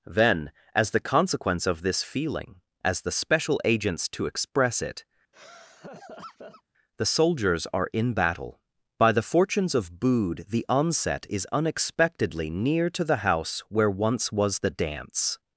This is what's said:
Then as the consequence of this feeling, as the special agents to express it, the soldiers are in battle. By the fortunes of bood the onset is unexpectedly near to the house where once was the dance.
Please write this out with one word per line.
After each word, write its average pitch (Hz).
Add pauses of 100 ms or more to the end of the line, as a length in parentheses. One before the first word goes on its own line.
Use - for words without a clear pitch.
Then 90 (220)
as 110
the 110
consequence 131
of 85
this 92
feeling, 123 (280)
as 92
the 90
special -
agents 101
to 98
express -
it, - (1900)
the 110
soldiers 113
are 92
in 113
battle. 85 (400)
By 113
the 110
fortunes 185
of 87
bood 101
the 113
onset 139
is 98
unexpectedly 156
near 143
to 175
the 139
house 85
where 107
once 107
was 101
the 98
dance. - (180)